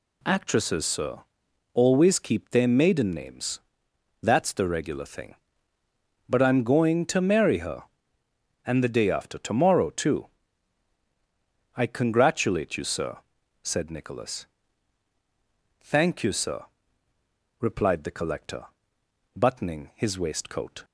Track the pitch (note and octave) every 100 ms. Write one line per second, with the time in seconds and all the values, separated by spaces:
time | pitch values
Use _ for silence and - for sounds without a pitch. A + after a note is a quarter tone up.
0 | _ _ - F#2+ - A#2 - E2+ - -
1 | D2 A#1+ _ _ _ _ _ - B2+ C3
2 | F3 F3+ - G#2+ _ A#2+ B2 A#2+ E3+ E3+
3 | G#2 E2 C2 B1+ - - _ _ _ _
4 | _ _ G2+ C#3+ - - F#2 E2 D2+ C#2+
5 | C#2 - A1+ - _ _ _ _ _ _
6 | _ _ - B2+ C3 B2+ A#2 D3 D#3+ E3
7 | E3+ F#3+ F#3 G#3+ G3+ F#2 E2 B1 - _
8 | _ _ _ _ _ _ - B2+ B2 A#2
9 | G2+ D2 - D2+ - G#2+ F3+ E3+ F2 -
10 | D#3 F#2 - _ _ _ _ _ _ _
11 | _ _ _ _ _ _ _ - A#2+ -
12 | A#2+ A2+ C#3 - A#2 E2+ C#2 - C#2+ -
13 | C2 - _ _ _ _ - F#2+ D#2+ D#2
14 | - B1+ A1 - - _ _ _ _ _
15 | _ _ _ _ _ _ _ _ - D3
16 | F3 - G#2+ F2 - B1+ - _ _ _
17 | _ _ _ _ _ _ A2+ - G2+ E2+
18 | D#2+ - E2 D2 - A#1+ - _ _ _
19 | _ _ _ - A#2+ - F#2 D#2+ C2+ _
20 | A2+ F#2 E2 D2+ - - - - -